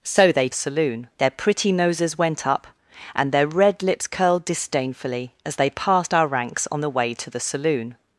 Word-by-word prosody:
So 190 -3 +6
they 135 -4 +1
saloon. 140 -5 -2
Their 135 -1 +3
pretty 205 -1 +1
noses 170 -2 +1
went 160 -5 0
up 135 - 0 0.5
and 135 +1 +1
their 145 0 +4
red 195 +4 +3
lips 185 0 0
curled 180 -2 +1
disdainfully 130 -6 -4
as 150 - -5
they 135 -1 +2
passed 185 0 +1
our 160 -2 +5
ranks 125 -3 -2
on 150 0 -4
the 150 - -2
way 120 -3 -1
to - - -9
the 120 - -7
saloon. 135 -3 -2
150 Hz, 185 wpm, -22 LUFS, 130-175 Hz, 0.5 s, So